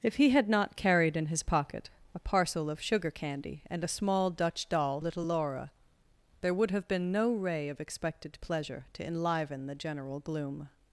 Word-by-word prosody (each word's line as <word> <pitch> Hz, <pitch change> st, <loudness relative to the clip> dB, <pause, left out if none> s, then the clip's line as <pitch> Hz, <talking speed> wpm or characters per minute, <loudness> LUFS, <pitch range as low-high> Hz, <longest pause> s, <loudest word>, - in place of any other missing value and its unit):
If 225 Hz, -3 st, +2 dB
he 280 Hz, 0 st, +8 dB
had 270 Hz, -5 st, +6 dB
not 205 Hz, -2 st, +3 dB
carried 175 Hz, -5 st, +5 dB
in 160 Hz, -1 st, 0 dB
his 160 Hz, 0 st, 0 dB
pocket 150 Hz, -3 st, -1 dB, 0.3 s
a -, -, -7 dB
parcel 170 Hz, -5 st, +1 dB
of 150 Hz, +1 st, -6 dB
sugar 205 Hz, -8 st, +1 dB
candy 145 Hz, -1 st, -7 dB
and 175 Hz, -1 st, -5 dB
a -, -, 0 dB
small 190 Hz, 0 st, +2 dB
Dutch 170 Hz, -1 st, -1 dB
doll 145 Hz, -4 st, +1 dB
little 170 Hz, +1 st, -4 dB
Laura, 160 Hz, -5 st, -2 dB, 0.7 s
there 180 Hz, 0 st, +2 dB
would 220 Hz, +3 st, +3 dB
have 200 Hz, -1 st, -1 dB
been 180 Hz, -2 st, 0 dB
no 225 Hz, +4 st, +3 dB
ray 170 Hz, -8 st, -2 dB
of 145 Hz, 0 st, -8 dB
expected 155 Hz, -1 st, -6 dB
pleasure 155 Hz, -5 st, -5 dB
to -, -, -8 dB
enliven 165 Hz, -5 st, -2 dB
the 140 Hz, -, -7 dB
general 140 Hz, -2 st, -7 dB
gloom. 145 Hz, -1 st, -6 dB
165 Hz, 185 wpm, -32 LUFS, 150-185 Hz, 0.7 s, he